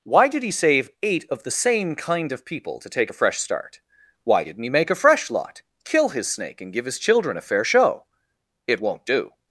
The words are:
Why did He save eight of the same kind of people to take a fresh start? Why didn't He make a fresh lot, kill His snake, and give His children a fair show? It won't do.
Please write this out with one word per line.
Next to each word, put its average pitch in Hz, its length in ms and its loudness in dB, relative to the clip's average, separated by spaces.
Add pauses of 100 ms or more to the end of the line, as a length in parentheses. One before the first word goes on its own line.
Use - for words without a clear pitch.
Why 175 240 6
did 285 140 -4
He 226 100 -4
save 143 380 2 (140)
eight 190 260 -2
of - 140 -6
the 127 80 -8
same 202 440 -2
kind 165 360 -4
of 131 140 -8
people 71 340 -10
to - 100 -18
take 120 220 -2
a - 40 -14
fresh - 260 0
start? - 420 -6 (420)
Why 98 200 2
didn't 80 200 -12
He 120 60 -6
make 156 220 0
a 185 40 2
fresh 285 340 4
lot, - 320 -6 (220)
kill 302 260 2
His 110 220 -6
snake, - 300 -10
and 92 120 -12
give 117 120 -4
His 131 140 -8
children 190 380 0
a - 40 -8
fair 104 240 0
show? 247 400 2 (600)
It 113 140 0
won't 98 280 -4
do. 117 240 -2 (200)